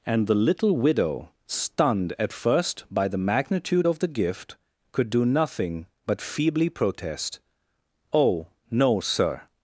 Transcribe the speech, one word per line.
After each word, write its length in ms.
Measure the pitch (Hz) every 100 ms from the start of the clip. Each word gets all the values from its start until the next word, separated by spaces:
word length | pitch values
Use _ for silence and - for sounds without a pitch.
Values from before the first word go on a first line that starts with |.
And 220 | - 113 104
the 80 |
little 400 | 104 117 185 220
widow, 540 | 151 135 127 85 65 76 _
stunned 680 | - - - - 147 101 87 -
at 160 | 107
first 520 | - 117 147 170 - -
by 180 | 101 98
the 100 | 95
magnitude 720 | 95 113 139 185 - 180 170
of 140 | 165
the 80 | 175
gift, 480 | 131 87 - - - _ _ _
could 180 | - 117
do 160 | 120 120
nothing 640 | 143 156 - 90 82 82 _ -
but 160 | 101
feebly 480 | - - 156 156 165
protest, 720 | - 107 - 87 76 - - _ _ _ _ _ _ _
"Oh, 340 | 151 131 85 82 _ _
no, 280 | 117 135 104
sir!" 420 | - - 87 67 - _